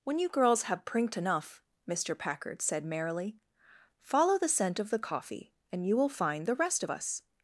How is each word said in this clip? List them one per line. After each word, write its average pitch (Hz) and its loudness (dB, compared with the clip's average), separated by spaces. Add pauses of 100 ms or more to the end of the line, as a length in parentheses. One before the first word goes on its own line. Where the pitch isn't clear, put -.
"When 285 -2
you 359 0
girls 240 4
have 190 -2
prinked 233 0
enough," 175 -2 (240)
Mister 170 -4
Packard - -6
said 151 -2
merrily, 165 -4 (640)
"follow 349 4
the 330 2
scent 185 2
of 214 -4
the 220 0
coffee - -6 (180)
and 180 -4
you 202 4
will 277 4
find 156 -2
the 233 2
rest 330 0
of - -4
us." - -6 (200)